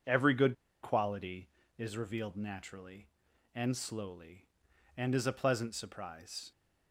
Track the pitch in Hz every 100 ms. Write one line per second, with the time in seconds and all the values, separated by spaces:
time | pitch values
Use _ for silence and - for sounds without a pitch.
0 | - 127 143 131 135 120 _ _ - 113
1 | 104 101 92 92 92 _ _ - 113 104
2 | 107 113 107 95 104 95 - 95 92 98
3 | 104 _ _ _ _ 117 123 127 - 110
4 | 98 87 82 90 _ _ _ _ _ -
5 | 127 131 120 - 135 120 117 - 98 -
6 | 92 82 82 - - _ _ _ _